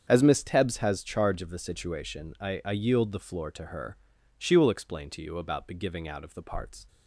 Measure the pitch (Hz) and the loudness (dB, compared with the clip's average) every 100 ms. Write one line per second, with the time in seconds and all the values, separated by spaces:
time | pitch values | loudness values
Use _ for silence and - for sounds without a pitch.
0 | - 123 147 135 - 143 135 - 107 95 | 6 8 8 6 4 2 2 0 0 -2
1 | - 113 101 87 87 87 - 85 87 78 | -4 0 2 0 -6 -10 -8 -8 -6 -6
2 | 71 78 80 - 98 95 98 104 113 123 | -8 -10 -12 -8 -6 -6 -4 -2 2 2
3 | 110 95 - 90 76 - 82 87 58 - | 2 -4 -8 -8 -6 -10 -10 -8 -10 -12
4 | _ _ _ _ - 175 139 98 - 80 | _ _ _ _ 4 6 6 2 -6 -10
5 | 71 - 78 85 82 76 - 87 95 85 | -8 -12 -8 -8 -4 -6 -6 -8 -6 -6
6 | 80 73 76 - - - - - - _ | -8 -10 -12 -16 -8 -8 -8 -16 -20 _